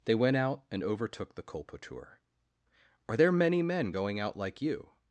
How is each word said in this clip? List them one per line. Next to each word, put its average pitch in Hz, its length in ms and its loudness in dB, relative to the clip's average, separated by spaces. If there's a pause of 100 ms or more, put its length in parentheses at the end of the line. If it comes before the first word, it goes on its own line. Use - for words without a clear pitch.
They 113 100 4
went 127 220 2
out 131 340 0
and 98 120 -4
overtook 104 520 -6
the 90 80 -12
colporteur. - 720 -14 (880)
"Are 110 100 -2
there 170 160 8
many 175 300 4
men 170 300 0
going 101 300 -2
out 104 180 -4
like 98 240 -6
you?" 135 300 -4 (200)